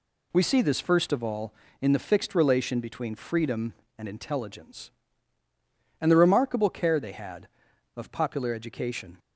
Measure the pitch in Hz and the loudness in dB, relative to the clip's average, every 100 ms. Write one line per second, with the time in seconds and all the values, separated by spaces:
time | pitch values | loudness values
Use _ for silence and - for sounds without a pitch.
0 | _ _ _ 175 180 262 175 127 - 175 | _ _ _ 0 4 4 4 0 2 2
1 | - 131 113 107 110 _ _ _ 139 139 | 2 -2 -2 -4 -8 _ _ _ 2 2
2 | - 208 - 180 147 127 - 120 117 - | 2 0 2 2 4 4 2 -4 -4 -8
3 | 120 110 - 170 151 113 113 - _ - | -8 -8 -4 -2 0 -2 -4 -8 _ -10
4 | 107 107 - 143 107 - 80 - - _ | -10 -10 -6 -6 -6 -12 -18 -20 -20 _
5 | _ _ _ _ _ _ _ _ _ _ | _ _ _ _ _ _ _ _ _ _
6 | 160 165 180 202 262 240 208 - 170 156 | 2 6 6 4 2 0 -2 0 0 0
7 | 113 95 101 85 95 _ _ _ _ - | -4 -10 -12 -12 -18 _ _ _ _ -14
8 | 113 - 151 143 123 113 113 - 123 117 | -12 -4 -4 -2 -4 -6 -10 -6 -6 -6
9 | 92 87 _ | -12 -20 _